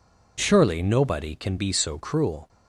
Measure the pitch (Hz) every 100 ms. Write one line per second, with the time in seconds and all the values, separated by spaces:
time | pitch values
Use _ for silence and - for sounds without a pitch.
0 | _ _ _ - - 202 127 82 92 120
1 | 139 78 78 80 101 92 98 95 - 87
2 | - 156 127 76 - _